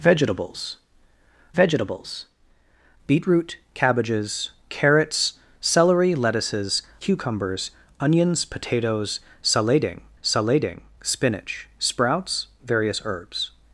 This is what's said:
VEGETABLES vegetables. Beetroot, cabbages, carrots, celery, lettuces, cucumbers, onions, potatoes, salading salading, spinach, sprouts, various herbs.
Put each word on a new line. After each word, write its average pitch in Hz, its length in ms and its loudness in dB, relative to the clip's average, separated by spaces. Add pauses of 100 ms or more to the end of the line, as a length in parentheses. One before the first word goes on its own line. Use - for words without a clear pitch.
VEGETABLES 139 760 0 (760)
vegetables. 143 720 0 (800)
Beetroot, 170 500 2 (180)
cabbages, 113 760 0 (200)
carrots, - 640 2 (280)
celery, 180 540 4
lettuces, 110 680 -2 (200)
cucumbers, 104 720 -2 (300)
onions, 165 420 2
potatoes, 110 800 -4 (200)
salading 113 600 0 (200)
salading, 110 600 0 (200)
spinach, - 680 -4 (100)
sprouts, - 680 -2 (160)
various 110 400 0
herbs. 95 460 -8 (220)